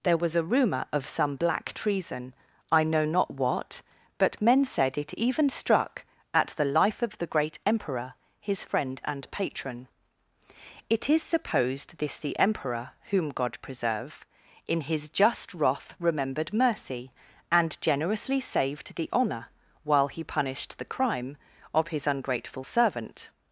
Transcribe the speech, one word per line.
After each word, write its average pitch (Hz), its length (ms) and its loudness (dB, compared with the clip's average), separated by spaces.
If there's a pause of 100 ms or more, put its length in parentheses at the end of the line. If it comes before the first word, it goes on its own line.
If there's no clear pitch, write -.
There 170 140 4
was 165 180 0
a 170 80 4
rumour 170 480 2
of 143 160 -2
some 147 280 0
black - 380 -2
treason, 131 600 -2 (380)
I 160 120 6
know 156 220 4
not 160 260 2
what, 135 500 -2 (360)
but - 240 0
men 262 240 6
said 135 320 0
it 147 160 -4
even 254 360 2
struck - 560 0 (280)
at - 240 2
the 151 80 2
life 160 380 2
of 220 160 -6
the 170 80 -2
great 156 400 -2
Emperor, 131 480 -2 (240)
his - 240 -4
friend 135 400 -2
and 139 260 -6
patron. 127 580 -6 (1040)
It 226 200 2
is 320 120 4
supposed 139 760 0
this - 180 -4
the - 220 -4
Emperor 127 540 0 (180)
(whom 170 180 2
God 123 320 -2
preserve!), 120 640 -4 (400)
in 165 160 0
his 147 260 -2
just - 460 2
wrath 143 460 0
remembered 156 520 -2
mercy, 202 600 -2 (400)
and 170 280 2
generously 190 600 0
saved 147 560 -2
the 165 180 -4
honour, 160 360 0 (340)
while 143 240 4
he 160 160 -8
punished - 540 -4
the - 100 -8
crime, 143 480 -2 (380)
of 160 140 2
his 151 200 -2
ungrateful 131 560 -4
servant. 170 720 0 (200)